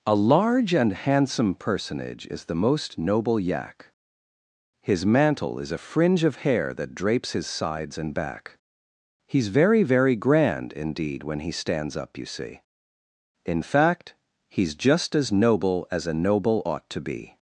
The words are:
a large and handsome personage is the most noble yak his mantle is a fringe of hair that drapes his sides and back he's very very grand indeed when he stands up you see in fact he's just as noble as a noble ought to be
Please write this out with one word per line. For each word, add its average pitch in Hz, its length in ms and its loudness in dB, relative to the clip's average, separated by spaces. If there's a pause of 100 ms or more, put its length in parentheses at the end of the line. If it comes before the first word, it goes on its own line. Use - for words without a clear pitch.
a 107 80 4
large 180 580 4
and 120 200 4
handsome 139 600 2
personage 71 720 -6
is - 200 -10
the 85 100 -4
most 120 420 -2
noble 107 420 0
yak 82 520 -6 (880)
his 92 240 0
mantle 120 540 2
is 71 120 -8
a 80 60 -4
fringe 170 460 2
of 151 140 0
hair 92 360 0
that 65 220 -8
drapes 107 380 -2
his 87 160 -4
sides 78 500 -6
and 78 160 -6
back 71 420 -8 (720)
he's 120 220 0
very 190 340 4
very 131 320 4
grand 104 560 2
indeed 73 520 -4
when 76 180 -4
he 80 100 -4
stands 78 460 -4
up 67 200 -10
you 62 80 -10
see - 360 -12 (840)
in 82 160 -2
fact 160 520 0 (340)
he's 82 260 -2
just 143 420 2
as 120 180 0
noble 98 580 2
as 85 160 -2
a 80 60 -2
noble 101 500 2
ought 76 280 -6
to 82 100 -6
be 58 340 -10 (180)